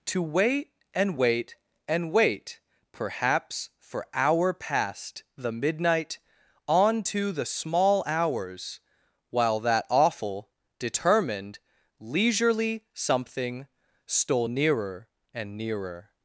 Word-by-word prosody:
To 185 Hz, -, -1 dB
wait 205 Hz, -, +1 dB, 0.2 s
and 190 Hz, -4 st, +1 dB
wait 120 Hz, -2 st, +1 dB, 0.3 s
and 165 Hz, +1 st, -1 dB
wait 220 Hz, -, +2 dB, 0.3 s
perhaps -, -, -1 dB
for -, -, -9 dB
hour 170 Hz, +4 st, +3 dB
past -, -, -4 dB
the 120 Hz, -3 st, -4 dB
midnight 160 Hz, +6 st, 0 dB, 0.5 s
on 210 Hz, +7 st, +4 dB
to 200 Hz, 0 st, -1 dB
the 155 Hz, -, -4 dB
small 190 Hz, +5 st, +2 dB
hours 150 Hz, -, -3 dB, 0.5 s
while 115 Hz, -3 st, +2 dB
that 115 Hz, 0 st, +2 dB
awful, 100 Hz, 0 st, +2 dB, 0.3 s
determined, 115 Hz, -, +1 dB, 0.4 s
leisurely 225 Hz, -, +2 dB
Something 125 Hz, +1 st, -2 dB, 0.4 s
stole 120 Hz, -2 st, +2 dB
nearer 115 Hz, -, 0 dB, 0.3 s
and 105 Hz, -3 st, -8 dB
nearer. 100 Hz, -4 st, -6 dB
150 Hz, 100 wpm, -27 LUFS, 115-185 Hz, 0.5 s, on